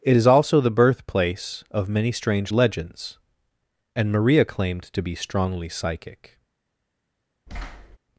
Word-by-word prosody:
It 130 -2 +4
is 115 0 +4
also 145 +3 +6
the 120 -2 +1
birthplace 100 -6 0
of 105 -1 -4
many 105 +3 -1
strange 105 -2 -3
legends, 100 -8 -1 0.8
and 110 -3 -1
Maria 120 +9 +4
claimed 90 -2 -5
to 100 - -7
be 90 -1 -7
strongly 95 -2 -4
psychic. - - -9
105 Hz, 115 wpm, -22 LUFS, 90-120 Hz, 0.8 s, also